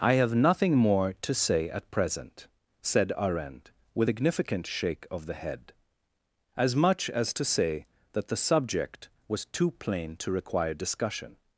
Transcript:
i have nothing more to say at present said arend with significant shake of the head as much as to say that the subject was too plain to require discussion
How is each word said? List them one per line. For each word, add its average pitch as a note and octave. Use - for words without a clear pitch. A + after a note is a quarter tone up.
i B2
have B2
nothing D#3+
more G2
to -
say E2
at -
present D#2+
said G2
arend D#2+
with A2+
significant A#2
shake -
of D#2+
the E2
head C#2
as B2
much F3
as -
to D3
say D#2+
that G#2
the A2
subject A2+
was G#2
too -
plain E2+
to -
require E2+
discussion -